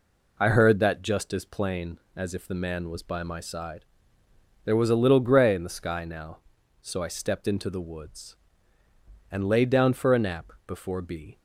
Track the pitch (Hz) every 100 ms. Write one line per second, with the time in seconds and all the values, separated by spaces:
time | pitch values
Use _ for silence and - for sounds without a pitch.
0 | _ _ _ _ 104 110 110 101 104 85
1 | 92 101 - 95 - - 98 90 85 82
2 | _ - 92 90 - 90 90 90 87 85
3 | - 87 85 82 - 85 82 78 _ _
4 | _ _ _ _ _ _ - 110 117 117
5 | 127 135 120 135 120 95 87 - 85 85
6 | 82 80 78 85 _ _ _ _ - -
7 | 85 - - 95 - 101 101 90 82 80
8 | 76 - - _ _ _ _ _ _ _
9 | - - _ 98 98 113 127 131 131 127
10 | 135 123 101 85 - - - 92 - 92
11 | 87 82 76 -